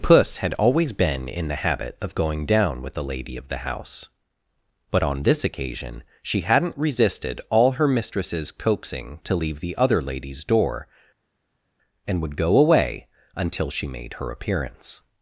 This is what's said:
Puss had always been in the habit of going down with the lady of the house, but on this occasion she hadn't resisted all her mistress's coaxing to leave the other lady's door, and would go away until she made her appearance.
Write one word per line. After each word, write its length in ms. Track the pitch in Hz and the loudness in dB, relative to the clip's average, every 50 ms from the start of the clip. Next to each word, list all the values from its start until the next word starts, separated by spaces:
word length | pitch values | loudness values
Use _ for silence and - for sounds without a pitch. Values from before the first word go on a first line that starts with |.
Puss 360 | - - 127 135 95 - - | 8 8 8 8 8 4 0
had 160 | - - 87 - | -2 -2 -4 0
always 380 | - 101 120 131 160 170 139 104 | 2 2 4 4 2 0 -2 0
been 340 | - 92 80 69 65 65 | 0 0 0 0 -4 -6
in 200 | 64 - 85 82 | -6 -6 -4 -4
the 80 | 73 73 | -4 -4
habit 420 | 69 - 85 73 - 57 58 - _ | -2 -2 -2 -2 -2 -4 -10 -8 _
of 140 | - 95 - | -8 -6 -2
going 300 | - 82 78 78 76 76 | -2 -2 -2 -2 -4 0
down 360 | 71 107 110 104 82 65 62 | 2 2 4 4 2 -2 -4
with 120 | 65 67 - | -8 -8 -6
the 100 | 78 71 | -6 -6
lady 340 | 69 67 65 62 - 64 | -4 -6 -6 -8 -8 -10
of 100 | 62 62 | -12 -8
the 100 | - 69 | -8 -10
house, 520 | 64 - - 58 - - - - - - _ _ _ _ _ _ _ _ _ _ _ _ _ _ _ _ _ | -6 -6 -6 -6 -6 -4 -4 -4 -4 -6 _ _ _ _ _ _ _ _ _ _ _ _ _ _ _ _ _
but 140 | - 92 82 | 0 0 2
on 180 | 73 69 69 | 0 -2 0
this 220 | 73 113 151 - - | 2 2 2 2 0
occasion 600 | 95 - - 67 64 60 - - 60 58 57 - _ _ _ | -4 -4 -4 -8 -6 -6 -8 -10 -10 -12 -14 -16 _ _ _
she 200 | _ - - 101 | _ -2 -2 -2
hadn't 360 | 80 107 113 135 165 175 - | 0 2 2 2 2 -2 -4
resisted 640 | - 151 156 127 110 117 98 - - - 65 62 - - _ | -4 -4 -2 2 4 4 4 4 0 -4 -6 -8 -8 -6 _
all 240 | 107 110 120 131 131 | 4 4 4 4 4
her 140 | 131 156 | 2 2
mistress's 640 | 139 131 120 110 - - 101 90 - 90 82 76 - | 2 2 2 0 -2 -4 -2 -2 -2 -2 -2 -2 -4
coaxing 680 | - - - 113 107 - - - - 65 57 60 71 - _ | -6 0 0 0 0 2 0 -2 -2 -2 -10 -12 -14 -12 _
to 120 | - 95 | -2 0
leave 240 | 87 82 78 76 73 | 0 0 -2 -4 -4
the 160 | - 87 82 | -6 -6 0
other 240 | - 127 127 117 85 | 2 2 4 4 2
lady's 420 | 69 67 67 67 - 67 67 65 - | 0 -2 -6 -8 -8 -8 -10 -10 0
door, 440 | - 110 113 92 67 58 57 - _ _ _ _ _ _ _ _ _ _ _ _ _ _ _ _ _ _ _ _ _ _ _ _ | 2 2 2 2 2 -2 -8 -10 _ _ _ _ _ _ _ _ _ _ _ _ _ _ _ _ _ _ _ _ _ _ _ _
and 160 | - 95 87 | -2 -2 -2
would 140 | 78 78 73 | -2 -2 -2
go 200 | 78 82 82 95 | 0 2 4 6
away 500 | 123 151 156 170 120 76 60 52 52 - _ _ _ _ _ _ | 6 8 8 6 4 4 0 -4 -10 -14 _ _ _ _ _ _
until 340 | 87 95 82 - - 80 69 | -4 -2 -2 0 -2 -2 -2
she 160 | - - - | -2 -4 -6
made 280 | 69 65 60 58 58 - | -6 -8 -10 -10 -12 -10
her 160 | - 67 60 | -8 -8 -8
appearance. 720 | 58 - - 110 98 80 67 62 - - - - - - _ _ _ _ | -8 -6 -4 -2 -2 -2 -2 -4 -8 -6 -6 -6 -6 -6 _ _ _ _